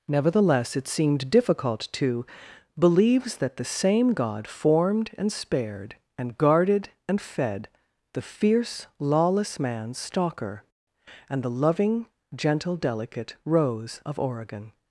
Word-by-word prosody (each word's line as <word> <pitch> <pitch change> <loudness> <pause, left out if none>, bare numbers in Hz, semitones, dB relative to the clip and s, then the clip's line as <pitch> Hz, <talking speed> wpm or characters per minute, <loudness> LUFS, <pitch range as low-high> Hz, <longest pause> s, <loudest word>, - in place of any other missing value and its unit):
Nevertheless, 150 - +3
it 135 -1 -4
seemed 145 -4 0
difficult 150 - +2
to 125 -3 -1 0.5
believes 215 - +4
that 135 -1 -4
the 125 - -6
same 220 - +3
God 110 - -4
formed 185 +9 +2
and 205 +3 -1
spared 105 - -5 0.2
and 120 -3 -7
guarded 180 +7 +4 0.2
and 195 +3 0
fed - - -5 0.5
the - - -5
fierce, 225 +3 0
lawless 165 +8 +1
man 120 -4 -4
Stalker, 125 - -4 0.7
and 135 -2 -3
the 125 - -3
loving, 205 - +1 0.3
gentle 155 +5 0
delicate 120 -7 -5
Rose 130 -8 0
of 150 0 -7
Oregon. 110 -4 -7
150 Hz, 120 wpm, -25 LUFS, 120-190 Hz, 0.7 s, believes